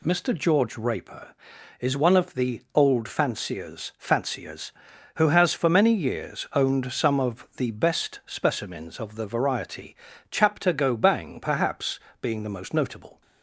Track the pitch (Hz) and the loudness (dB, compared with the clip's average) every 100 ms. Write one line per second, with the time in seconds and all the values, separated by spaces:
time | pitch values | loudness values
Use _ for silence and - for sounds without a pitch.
0 | 151 175 - 170 170 151 117 - 117 104 | 0 0 -2 0 2 4 2 -2 -2 -2
1 | - - - _ - - - - 131 135 | -6 -18 -18 _ -20 -20 -20 -6 -4 2
2 | 156 185 180 127 127 117 _ - 143 123 | 6 4 2 -2 -2 -2 _ 4 4 4
3 | 110 - 143 110 - 107 85 80 - _ | 0 -2 -2 -2 -6 -6 -8 -12 -14 _
4 | - 139 - - 85 78 - _ - - | 2 2 2 -10 -12 -12 -14 _ -20 -20
5 | - - 156 175 175 - 165 175 226 220 | -18 0 4 6 4 2 2 4 4 2
6 | 139 85 80 - - 139 135 135 127 - | 0 -2 -6 -12 -2 2 2 2 -2 0
7 | 151 139 127 113 - - 123 107 165 165 | 2 2 0 -4 -16 -4 -4 0 0 0
8 | - - - - - - 95 82 82 - | -6 -10 -14 -2 -2 -2 -10 -10 -12 -10
9 | 107 107 107 117 135 123 - - - - | -10 -6 -4 -2 0 -2 -4 -10 -16 -20
10 | - - _ - 208 - 185 143 135 113 | -20 -20 _ 0 0 2 -2 2 0 4
11 | 190 135 78 - - 151 160 - - - | 2 2 -6 -8 -4 -2 -2 -4 -8 -10
12 | - _ 120 110 107 95 92 156 131 - | -16 _ -4 -4 -4 -8 -4 -2 -2 -6
13 | - _ _ _ | -18 _ _ _